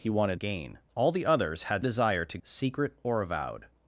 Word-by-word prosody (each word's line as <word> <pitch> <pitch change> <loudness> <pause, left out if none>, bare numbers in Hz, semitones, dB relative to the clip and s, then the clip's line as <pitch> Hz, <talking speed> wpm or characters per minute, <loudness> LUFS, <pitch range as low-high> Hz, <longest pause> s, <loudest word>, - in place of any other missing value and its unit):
He 110 - -2
wanted 105 -4 +2
gain; 90 -6 -6 0.2
all 170 - +4
the 180 -3 -1
others 160 0 +2
had - - +1
desire 110 -8 +2
to 85 +3 -9
secret 135 +1 -1
or 120 -3 +1
avowed. 95 -4 -4
110 Hz, 185 wpm, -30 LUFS, 95-135 Hz, 0.2 s, all